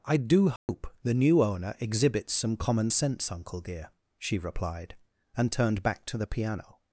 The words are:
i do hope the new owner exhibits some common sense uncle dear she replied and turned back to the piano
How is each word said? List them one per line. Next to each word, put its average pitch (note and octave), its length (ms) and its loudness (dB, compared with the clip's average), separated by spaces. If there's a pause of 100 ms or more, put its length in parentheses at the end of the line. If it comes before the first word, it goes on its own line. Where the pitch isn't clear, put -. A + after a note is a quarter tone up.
i D#3 140 2
do E3+ 320 4
hope - 420 -6 (120)
the A#2+ 100 2
new C3+ 300 6
owner G2+ 360 -2
exhibits A2 540 0
some A2+ 240 -2
common A2+ 320 0
sense C3 460 -2
uncle F2+ 260 -10
dear E2+ 320 -12 (260)
she - 200 -4
replied E2+ 580 -6 (400)
and A#2+ 160 0
turned G#2+ 320 0
back - 220 -2
to - 120 -8
the G#2+ 100 -4
piano A2 520 -6 (140)